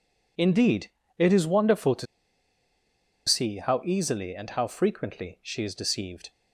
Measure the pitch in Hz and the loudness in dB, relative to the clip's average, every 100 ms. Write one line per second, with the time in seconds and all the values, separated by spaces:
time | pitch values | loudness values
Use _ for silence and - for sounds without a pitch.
0 | _ _ _ - 175 185 240 107 - _ | _ _ _ 0 2 4 4 2 -4 _
1 | _ - 185 196 160 196 220 208 139 123 | _ 0 4 4 4 2 4 2 2 0
2 | - _ _ _ _ _ _ _ _ _ | -6 _ _ _ _ _ _ _ _ _
3 | _ _ - - 117 101 - 131 175 190 | _ _ -2 0 -2 -4 -2 -2 0 -2
4 | 160 110 92 90 104 - 120 - 202 - | -2 -4 -6 -10 -8 -4 -4 0 -2 0
5 | 107 - 90 - - - 104 - 98 - | -10 -8 -14 -12 -12 -6 -6 -4 -6 -4
6 | 95 90 - _ _ | -6 -12 -16 _ _